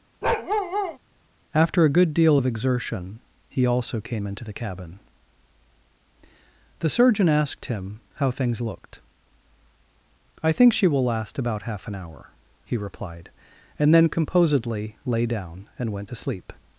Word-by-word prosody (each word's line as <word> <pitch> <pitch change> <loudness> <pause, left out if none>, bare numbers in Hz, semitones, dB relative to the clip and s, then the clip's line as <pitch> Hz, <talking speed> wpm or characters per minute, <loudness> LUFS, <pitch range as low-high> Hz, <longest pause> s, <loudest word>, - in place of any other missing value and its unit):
After 165 +2 +4
a 155 - +7
good 170 +1 +4
deal 160 -2 +5
of 135 -3 +3
exertion, 115 -5 -2 0.3
he 130 - 0
also 120 -2 0
came 105 -2 -5
into 100 +4 -8
the 110 -2 -9
cabin. 95 -4 -8 1.8
The 165 - +1
surgeon 220 - +5
asked 150 -2 0
him 105 -1 -6
how 135 -3 +1
things 125 -2 -2
looked. 115 -2 -8 1.4
"I 160 - +4
think 245 +8 +7
she 205 -5 +4
will 135 -4 +1
last 110 -1 -3
about 115 -4 -2
half 105 -4 -7
an 105 - -6
hour," 85 -6 -13 0.3
he - - -3
replied, 100 -5 -8 0.5
and 150 +2 +6
then 165 0 +7
composedly 135 - +1
lay 120 -2 +1
down 100 -4 -6
and 115 -4 -3
went 100 0 -7
to 120 - -9
sleep. 115 -6 -5
120 Hz, 140 wpm, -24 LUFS, 105-150 Hz, 1.8 s, a